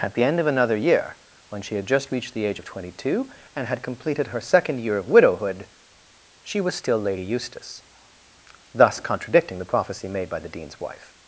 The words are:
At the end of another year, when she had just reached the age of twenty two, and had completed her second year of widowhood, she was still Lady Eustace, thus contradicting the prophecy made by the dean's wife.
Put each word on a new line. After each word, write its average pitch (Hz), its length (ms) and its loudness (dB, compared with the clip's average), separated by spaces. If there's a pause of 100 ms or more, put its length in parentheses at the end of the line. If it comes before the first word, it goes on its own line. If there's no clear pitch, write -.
At 104 140 -4
the 120 80 2
end 156 160 2
of 156 80 2
another 127 280 4
year, 107 420 2 (320)
when 104 120 -10
she 107 140 -8
had 98 100 -4
just 135 260 0
reached 127 220 -4
the 107 120 -2
age 101 140 -2
of - 80 -16
twenty 90 280 -12
two, 226 360 -4 (280)
and 131 100 -6
had 123 160 -4
completed 131 460 -4
her 113 120 -6
second 165 380 2
year 110 180 0
of 98 120 -4
widowhood, 98 580 4 (760)
she - 180 -4
was 180 140 0
still 117 240 0
Lady 98 240 -2
Eustace, - 600 -6 (920)
thus 117 280 6
contradicting 107 580 0
the 92 60 -6
prophecy 101 420 -2
made 95 220 -6
by 80 100 -8
the 80 100 -12
dean's 80 300 -14
wife. - 360 -12 (120)